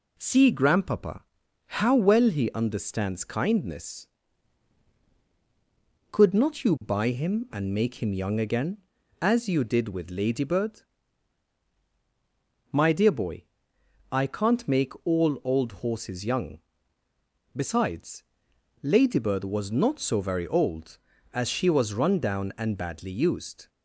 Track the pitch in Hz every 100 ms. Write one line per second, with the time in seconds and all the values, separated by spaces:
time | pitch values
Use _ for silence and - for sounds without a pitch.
0 | _ _ - 254 269 131 135 180 180 117
1 | 80 107 _ _ _ _ _ - 220 269
2 | 196 220 240 151 110 113 113 101 - -
3 | 101 90 - 107 156 226 107 73 - -
4 | - _ _ _ _ _ _ _ _ _
5 | _ _ _ _ _ _ _ _ _ _
6 | _ - 202 196 294 - 226 147 101 101
7 | 113 123 170 214 247 101 98 101 123 -
8 | 113 95 92 107 110 120 151 208 _ _
9 | _ _ 180 233 214 165 113 117 113 90
10 | 85 90 107 120 139 175 220 - _ _
11 | _ _ _ _ _ _ _ _ _ _
12 | _ _ _ _ _ _ _ 135 160 160
13 | 214 135 90 80 _ _ _ _ _ _
14 | _ 131 135 - 214 240 - 135 131 -
15 | - 165 160 139 127 135 120 98 120 113
16 | - 92 101 127 78 80 _ _ _ _
17 | _ _ _ _ _ 127 143 233 151 87
18 | - - _ _ _ _ _ _ 139 202
19 | 269 143 107 98 95 104 98 117 233 -
20 | - 107 95 90 87 175 127 82 - -
21 | _ _ _ 123 123 - 180 151 107 101
22 | 156 196 113 98 98 - 110 98 87 82
23 | 95 95 170 92 - - - _